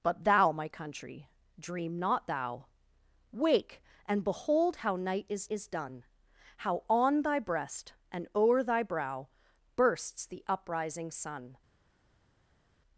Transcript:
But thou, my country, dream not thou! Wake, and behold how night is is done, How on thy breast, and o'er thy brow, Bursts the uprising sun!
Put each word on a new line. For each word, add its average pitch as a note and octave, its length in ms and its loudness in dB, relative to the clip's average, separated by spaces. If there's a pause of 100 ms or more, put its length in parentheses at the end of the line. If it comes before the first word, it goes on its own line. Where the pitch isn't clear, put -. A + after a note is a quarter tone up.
But - 200 -2
thou, F#3+ 280 6
my D#3 160 -4
country, D3 600 -12 (300)
dream E3+ 400 -4
not G3 280 0
thou! B2+ 380 -4 (680)
Wake, C#4 520 0 (240)
and G3+ 160 0
behold D4+ 540 2
how G3+ 180 -2
night F#3 340 -2
is G3+ 200 -6
is G#3 180 -6
done, C3 380 -8 (540)
How F3+ 320 -2
on C4+ 320 4
thy D4 160 0
breast, E3 560 -4 (180)
and F3 240 -6
o'er A#3+ 260 6
thy A#3 200 0
brow, C#3 460 -4 (480)
Bursts - 500 0
the - 200 -14
uprising E3 640 -4
sun! C3+ 460 -12 (1400)